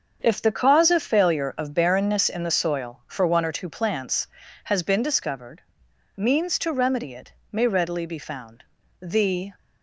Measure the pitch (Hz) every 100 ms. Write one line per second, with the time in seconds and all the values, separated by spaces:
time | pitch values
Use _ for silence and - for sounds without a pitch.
0 | _ _ 226 208 220 214 254 294 330 349
1 | - 214 180 156 135 - 151 151 170 190
2 | 202 208 - 175 170 - 165 143 123 123
3 | _ - 175 170 165 - 175 - 220 147
4 | 127 - - - - - - 196 170 196
5 | 269 - 156 131 123 160 _ _ _ _
6 | _ - 220 285 349 - 330 262 254 254
7 | 151 123 - _ _ 247 240 190 170 175
8 | 165 160 - 135 117 113 - _ _ _
9 | 180 214 202 180 196 - _ _